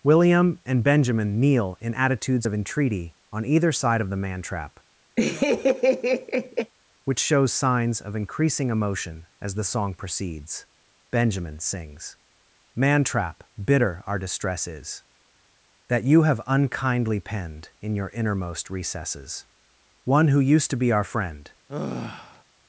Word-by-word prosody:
WILLIAM 175 +3 +6
and 125 -2 +1
BENJAMIN 120 -7 +3
kneel 120 -9 +3
in 115 +1 -5
attitudes 130 -1 +1
of 115 - -1
entreaty 105 - -2 0.2
on 110 +1 -5
either 165 +2 +4
side 115 -4 +2
of 100 -3 -3
the 100 - -3
Man 95 -2 -5
trap, 80 -4 -8 2.3
which 135 -3 0
shows 140 -4 +4
signs 120 -5 +1
of 105 +1 -9
increasing 135 +6 -1
emotion 95 -7 -3 0.2
as 100 -1 -5
the 105 +1 -3
song 100 0 -2
proceeds. 85 -4 -6 0.5
Benjamin 95 -10 -1
(sings). 80 -5 -6 0.6
Man 140 +3 +4
trap, 90 -9 -2 0.2
bitter 100 -7 +2
our 100 0 -2
distress 95 -2 -3
is 80 -5 -10 0.8
That 120 -1 +1
you 155 +5 +7
have 150 -7 +3
unkindly 125 -4 +1
penned 90 -6 -9
In 105 +1 -4
your 100 -1 -3
innermost 100 -8 -4
recesses 90 -7 -6 0.6
One 145 +4 +5
who 140 +1 +5
used 145 +3 +4
to 135 - -1
be 120 -1 +2
our 105 -1 +2
friend! 85 -11 -6
110 Hz, 130 wpm, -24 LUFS, 95-130 Hz, 2.3 s, you